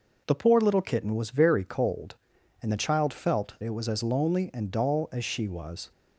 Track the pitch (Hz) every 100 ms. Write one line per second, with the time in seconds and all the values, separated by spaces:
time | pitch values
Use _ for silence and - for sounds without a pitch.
0 | _ _ - - 233 233 214 196 190 117
1 | 104 110 110 127 165 123 92 - 117 90
2 | 78 - _ _ _ _ 110 107 - 156
3 | 151 - 180 120 101 - 113 113 113 107
4 | 117 127 160 180 185 123 104 113 131 151
5 | 165 127 120 - 107 87 80 85 - _
6 | _